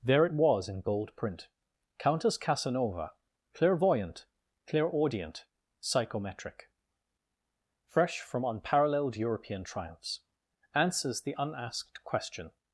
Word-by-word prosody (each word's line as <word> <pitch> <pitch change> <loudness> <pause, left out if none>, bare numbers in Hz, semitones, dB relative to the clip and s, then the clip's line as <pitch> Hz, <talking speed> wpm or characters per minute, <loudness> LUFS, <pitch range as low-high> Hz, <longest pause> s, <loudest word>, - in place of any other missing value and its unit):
There 135 +6 +7
it 170 - +3
was 150 -11 +4
in 95 -1 -7
gold 105 +3 -2
print: 95 -8 -6 0.5
COUNTESS 160 +10 +3
CASANOVA 130 - -1 0.4
Clairvoyant... 165 - +3 0.4
Clairaudient 150 - 0 0.4
Psychometric. 100 -3 -3 1.2
Fresh - - +2
from 125 +1 -4
Unparalleled 145 +2 +2
European 110 -3 -3
Triumphs. - - -7 0.5
Answers 150 -6 +2
the 140 - -5
Unasked 140 -4 -5
Question. - - -5
130 Hz, 95 wpm, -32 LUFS, 105-150 Hz, 1.2 s, There